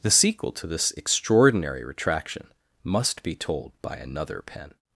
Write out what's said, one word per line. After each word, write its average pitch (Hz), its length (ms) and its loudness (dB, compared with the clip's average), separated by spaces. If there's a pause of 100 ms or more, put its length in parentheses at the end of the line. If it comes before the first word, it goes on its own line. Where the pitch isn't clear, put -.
The 110 80 2
sequel - 420 4
to - 120 -12
this 80 280 -2
extraordinary 101 880 4
retraction - 640 -4 (360)
must 107 380 -2
be - 140 -6
told - 360 -6 (120)
by - 140 -8
another 78 460 -8
pen. - 300 -16 (220)